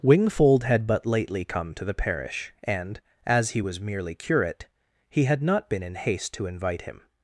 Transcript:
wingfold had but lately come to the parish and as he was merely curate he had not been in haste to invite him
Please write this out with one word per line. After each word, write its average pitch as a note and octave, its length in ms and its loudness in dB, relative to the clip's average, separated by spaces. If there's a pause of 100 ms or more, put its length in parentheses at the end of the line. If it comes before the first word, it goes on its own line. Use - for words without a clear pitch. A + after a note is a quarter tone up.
wingfold C#3 600 6
had A2+ 240 2
but - 180 0
lately G#2+ 400 -2
come E2 300 -6
to - 100 -8
the G2 80 -4
parish - 600 -4 (100)
and F#2+ 360 -4 (260)
as A#2+ 260 2
he A#2 100 -2
was F#2 200 -4
merely G2 360 -6
curate G#2 500 -2 (440)
he C#3+ 160 2
had C#3 160 0
not F#3+ 280 0
been F#2 140 -2
in F2+ 120 -8
haste - 380 -4
to G2+ 120 -6
invite F2+ 360 -4
him - 200 -16 (220)